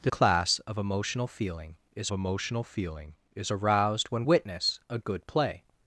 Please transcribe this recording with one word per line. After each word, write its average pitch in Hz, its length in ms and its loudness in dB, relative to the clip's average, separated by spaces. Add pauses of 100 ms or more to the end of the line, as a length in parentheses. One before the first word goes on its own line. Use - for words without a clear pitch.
The 131 60 2
class 95 600 4
of 107 80 -6
emotional 101 500 -2
feeling 82 500 -6 (200)
is 104 160 -6
emotional 98 520 -2
feeling 78 520 -6 (200)
is 104 160 -4
aroused 104 560 2
when 117 160 -2
witness 117 580 2 (100)
a 117 80 -4
good 98 300 -4
play. 113 360 -2 (220)